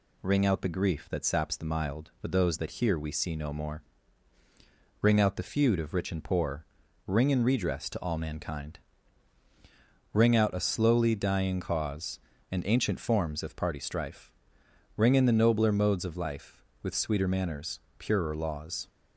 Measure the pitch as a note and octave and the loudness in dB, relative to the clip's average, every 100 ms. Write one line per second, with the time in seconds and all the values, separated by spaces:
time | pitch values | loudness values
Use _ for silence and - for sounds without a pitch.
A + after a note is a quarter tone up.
0 | _ _ F#2 G2 G2 F#2+ F#2 F2 G2 D2+ | _ _ 0 4 4 2 0 0 0 0
1 | - D2 - E2 D2+ - D#2 D#2+ D2+ C#2+ | -4 -6 -2 -2 -2 -4 -4 -2 -2 -6
2 | D#2 _ F2 F#2 F2+ D#2+ E2 - A#2 E2 | -12 _ -2 2 2 0 -6 -2 0 0
3 | D2+ - F2+ D#2+ D2+ D2 D2+ D2+ _ _ | -2 -4 -4 -4 -4 -4 -6 -8 _ _
4 | _ _ _ _ _ _ - _ _ _ | _ _ _ _ _ _ -20 _ _ _
5 | G#2 G#2 G2+ - - C#3+ C#3 F2 D2+ F2+ | 4 4 4 0 -6 0 2 2 0 -4
6 | - E2 - F2+ D2+ D2 - _ _ _ | -4 -8 -2 0 0 -6 -12 _ _ _
7 | - G2 C3+ C3 A#2+ C3 F2 C2+ - - | -2 2 2 2 2 0 -2 -4 -8 -6
8 | F2+ D#2+ D#2+ D#2 - D2+ D2+ - _ _ | -4 -4 -4 -6 -6 -8 -8 -14 _ _
9 | _ _ _ _ _ _ - _ _ _ | _ _ _ _ _ _ -20 _ _ _
10 | _ G#2+ A#2+ A#2 G#2+ F2+ - - A2 A#2 | _ 4 4 6 2 0 -6 2 4 4
11 | A#2 G#2+ G2+ G2 F#2+ F#2 - E2 D2 D2 | 2 0 0 0 0 -2 -2 -2 -2 -6
12 | - - _ _ _ F#2 F2 A#2+ - F2 | -10 -12 _ _ _ -4 0 0 0 -4
13 | - A2 D#2+ D2+ D#2 - F2+ D2+ - F2 | 0 0 0 -4 -8 -4 -4 -4 -6 -4
14 | C#2+ - - _ _ _ _ _ _ - | -4 -10 -20 _ _ _ _ _ _ 2
15 | A#2 C3+ B2+ A2+ A2+ A2 A2 G#2 G#2+ G2 | 4 6 4 6 4 4 2 4 2 2
16 | F2+ E2 D#2+ C#2+ - - _ _ F#2+ - | -2 -4 -6 -6 -12 -20 _ _ -6 -4
17 | - G#2 F#2 F#2+ F2+ D2 - - _ _ | -2 2 2 2 0 -4 -8 -12 _ _
18 | - G#2 D#2+ D#2 D#2+ D2+ D#2 - - _ | -2 0 0 -2 -4 -6 -8 -12 -12 _
19 | _ | _